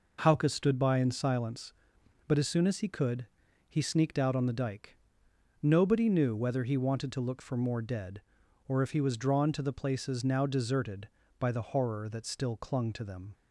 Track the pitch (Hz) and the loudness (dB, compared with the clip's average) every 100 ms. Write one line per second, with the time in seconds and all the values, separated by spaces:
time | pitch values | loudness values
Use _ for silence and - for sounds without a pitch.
0 | _ - 160 156 147 - 143 127 135 131 | _ 2 4 4 2 0 0 2 2 4
1 | 127 120 139 127 113 113 - _ _ _ | 2 0 0 0 -2 -8 -14 _ _ _
2 | _ _ - 147 147 170 180 190 202 - | _ _ 0 0 2 2 2 0 -6 -2
3 | 127 123 123 _ _ _ _ 156 - 160 | -2 -2 -10 _ _ _ _ -4 0 2
4 | 160 - 131 127 123 117 120 101 - _ | 2 2 0 2 0 -2 -4 -6 -18 _
5 | _ _ _ _ _ _ 147 160 185 226 | _ _ _ _ _ _ 4 6 6 4
6 | 226 185 135 107 123 127 120 139 131 135 | 4 4 2 2 0 0 0 0 0 0
7 | 139 131 123 131 - 123 123 120 113 117 | -2 -4 -4 -6 -6 -2 0 -2 -4 -6
8 | 92 98 _ _ _ _ - 131 131 151 | -6 -14 _ _ _ _ -2 0 2 0
9 | 139 113 135 139 151 151 139 - 139 131 | 0 0 0 2 2 0 -4 -4 -4 -4
10 | - 127 131 131 143 135 117 135 117 98 | -4 -2 0 2 2 0 0 -2 -2 -8
11 | 101 _ _ _ 127 120 107 143 123 107 | -14 _ _ _ -2 -2 -2 -2 0 -2
12 | 107 113 - - 127 117 - 131 117 104 | -6 -8 -10 -4 -4 -4 -4 -2 -2 -4
13 | 104 92 98 98 _ | -10 -10 -12 -18 _